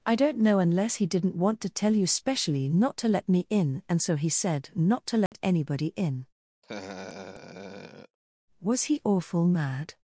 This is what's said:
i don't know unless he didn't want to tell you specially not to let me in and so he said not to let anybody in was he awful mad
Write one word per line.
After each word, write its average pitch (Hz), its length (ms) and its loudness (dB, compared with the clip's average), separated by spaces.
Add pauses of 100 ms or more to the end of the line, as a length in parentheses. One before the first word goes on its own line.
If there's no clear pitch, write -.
i 226 120 2
don't 277 240 2
know 214 180 6
unless 185 380 2
he 208 100 0
didn't 180 300 0
want 196 260 0
to 196 80 -6
tell 214 240 0
you 202 140 2
specially 151 600 -2
not 185 300 2
to 233 100 -2
let 202 220 0
me 180 220 2
in 165 360 0
and 170 140 0
so 175 140 0
he 151 140 -2
said 156 440 -2
not 185 340 2
to 226 100 -2
let 202 260 0
anybody 151 520 0
in 131 300 -4 (2250)
was 226 240 -2
he 302 200 0
awful 175 420 0
mad 151 480 0 (220)